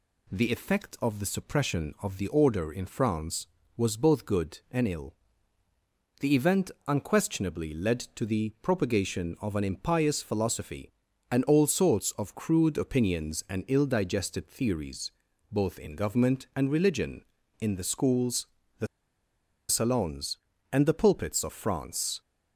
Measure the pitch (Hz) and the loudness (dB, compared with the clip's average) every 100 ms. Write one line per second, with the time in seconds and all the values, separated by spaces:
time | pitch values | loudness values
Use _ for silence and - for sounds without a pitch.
0 | _ _ _ 95 117 120 - 196 - - | _ _ _ -2 0 0 -2 -2 -2 -4
1 | 117 104 101 - - 147 135 90 78 - | -4 -2 -6 -6 -2 -2 0 -2 -4 -6
2 | 101 95 98 151 147 101 78 95 92 - | -8 -4 0 4 4 4 -4 -6 -8 -2
3 | 127 80 78 - - _ _ - 117 107 | 0 0 -4 -8 -10 _ _ -2 -2 2
4 | 156 151 - 95 78 - _ 127 117 82 | 2 2 2 0 0 -8 _ -2 -2 -2
5 | 69 _ _ _ _ _ _ _ _ _ | -8 _ _ _ _ _ _ _ _ _
6 | _ _ 139 139 156 190 185 - - 143 | _ _ 2 4 6 2 0 -8 -2 -2
7 | - 208 - - 95 82 80 78 101 123 | 2 0 0 -2 -4 -2 -6 -2 0 0
8 | - - 110 110 107 - - 180 127 110 | -4 -6 -2 0 -2 -4 -2 0 2 2
9 | 95 98 87 - 107 101 98 92 - 165 | 0 -2 -4 -4 -4 -2 -2 -2 0 2
10 | 151 147 - 107 113 - - 71 - _ | 2 -2 -4 -2 -2 -2 -6 -12 -14 _
11 | _ _ _ 123 127 151 151 - 185 104 | _ _ _ 0 4 4 4 4 2 2
12 | - - 101 - - 160 160 151 - 131 | 0 -6 -8 -8 0 2 4 0 -2 2
13 | 104 85 76 78 - 95 - 135 143 117 | 2 0 -4 -6 -6 -8 0 0 2 0
14 | 95 101 - 98 - - 120 82 71 67 | 0 -2 -2 -8 -10 -4 -2 -2 -4 -10
15 | - _ _ _ _ 104 95 - 76 76 | -12 _ _ _ _ -2 -2 -4 -14 -4
16 | 104 123 127 131 - - 135 156 196 135 | 0 4 4 2 -4 -2 0 2 2 2
17 | 73 62 _ _ _ _ 110 92 90 - | -4 -6 _ _ _ _ -4 -2 -4 0
18 | 135 123 123 120 - _ _ _ - _ | 2 2 0 -4 -6 _ _ _ -8 _
19 | _ _ _ _ _ _ - - 117 127 | _ _ _ _ _ _ -4 0 2 0
20 | 87 69 - - _ _ _ 135 147 151 | -2 -6 -8 -10 _ _ _ 2 2 6
21 | 214 - 90 - 78 - 110 85 64 - | 4 4 -2 -4 -4 -4 -2 -2 -4 -6
22 | - - _ _ _ | -6 -8 _ _ _